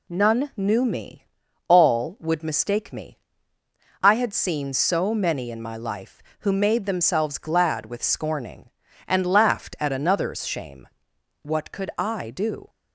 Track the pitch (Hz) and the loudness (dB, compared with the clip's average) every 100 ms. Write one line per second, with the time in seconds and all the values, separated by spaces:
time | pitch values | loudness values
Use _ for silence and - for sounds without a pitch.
0 | _ 175 208 233 285 - 196 226 254 127 | _ 2 2 2 -2 -2 2 2 2 -2
1 | - - _ _ _ _ - 175 151 117 | -8 -16 _ _ _ _ 6 8 8 4
2 | 139 196 160 160 160 151 - 202 - 120 | -2 -4 -2 -2 -2 -4 0 -2 -2 -10
3 | 76 - _ _ _ _ _ _ _ _ | -10 -18 _ _ _ _ _ _ _ _
4 | 196 226 247 - - 151 139 135 - 165 | 4 4 0 -2 -2 -2 -2 -2 0 0
5 | 196 220 180 143 120 113 113 113 117 101 | 0 0 0 0 -4 -6 -8 -6 -6 -6
6 | 95 _ - _ 202 196 202 226 196 185 | -10 _ -20 _ -2 2 2 0 0 -2
7 | - 160 156 147 - 175 175 113 107 117 | 0 0 -2 -4 0 2 2 -2 -6 -6
8 | - - 156 151 110 65 - _ _ - | -4 -2 -2 -4 -6 -12 -20 _ _ -20
9 | - 185 180 196 214 - - - 147 135 | -2 0 4 4 4 2 -4 -4 -2 0
10 | 156 190 120 73 - 123 80 67 - _ | 0 0 -2 -4 -8 -8 -10 -16 -20 _
11 | _ _ _ _ 143 156 - - 190 - | _ _ _ _ -4 -4 -4 -8 -6 -4
12 | 196 220 117 139 220 147 - _ _ | -4 -4 -6 -4 -4 -4 -12 _ _